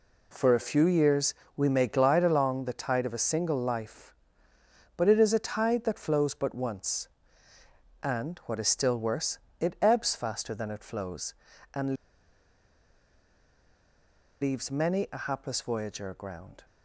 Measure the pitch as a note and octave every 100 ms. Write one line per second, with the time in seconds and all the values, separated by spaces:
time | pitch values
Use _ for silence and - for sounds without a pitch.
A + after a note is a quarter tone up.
0 | _ _ _ - C3 A#2+ - D3 E3+ F3
1 | D3 C#3+ C#3+ - - - C#3+ C3+ B2+ C3+
2 | C3 E3 F3 D3+ C3+ C3 B2+ A#2+ - B2+
3 | A#2+ A2+ - D#3+ F3 C#3 B2 A#2 G#2+ -
4 | - _ _ _ _ _ _ _ _ -
5 | F3 G#3+ A3 A3 - - A3+ A#3 A#3 G#3
6 | - D3 D3 - C#3 - B2 G2+ - -
7 | - _ _ _ _ - - _ _ -
8 | C#3+ A#2 C3+ F3 - A2 G#2+ - C3 A#2+
9 | A2+ C3 - - _ _ E3+ - G#3 A#3
10 | - - A#2 G#2+ - G#2+ G#2+ G#2+ - A2
11 | F#2 E2+ - - _ - - C#3 C#3 C3+
12 | _ _ _ _ _ _ _ _ _ _
13 | _ _ _ _ _ _ _ _ _ _
14 | _ _ _ _ C#3 C3 - C3+ E3 F#3+
15 | F#3+ B2+ C#3 C3+ - B2 - A2+ G#2+ -
16 | G2 F2+ G2 E2+ F#2+ - _ _